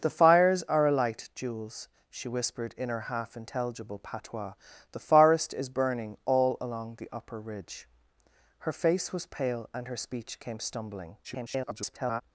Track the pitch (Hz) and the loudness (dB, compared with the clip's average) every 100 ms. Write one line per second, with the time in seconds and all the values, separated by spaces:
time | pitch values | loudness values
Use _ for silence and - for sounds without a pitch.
0 | 160 - 165 170 185 185 - 151 147 143 | -4 6 8 10 6 4 2 4 4 4
1 | 120 110 - - 127 113 110 - - _ | 0 -2 -14 -8 -6 -6 -8 -12 -18 _
2 | _ - 123 123 120 - 117 - 123 117 | _ -10 -4 -4 -4 -4 -8 -4 -4 -4
3 | 110 120 113 120 113 131 123 117 104 101 | -4 -6 -6 -10 -8 -4 -4 -6 -10 -10
4 | - 110 - 113 98 - - - _ 117 | -8 -10 -8 -8 -8 -12 -20 -20 _ -14
5 | - 156 156 160 - - 131 135 131 123 | 6 8 10 6 0 -6 -4 0 0 -2
6 | 110 - - 131 131 - 123 117 113 117 | -6 -8 2 4 4 0 -6 -6 -8 -12
7 | - 117 - 110 110 104 90 - - _ | -10 -10 -10 -10 -8 -10 -10 -16 -16 _
8 | _ _ _ _ _ _ - - 165 185 | _ _ _ _ _ _ -6 0 2 2
9 | - 180 - - 131 120 - 127 117 123 | -2 -8 -10 -4 -2 -2 -6 -10 -8 -10
10 | - 123 - - - 110 - 120 110 101 | -6 -8 -8 -12 -10 -8 -8 -8 -8 -8
11 | 85 104 - 127 120 131 127 110 - - | -10 -14 -12 -10 -6 -6 -6 -10 -10 -6
12 | 127 117 _ | -4 -4 _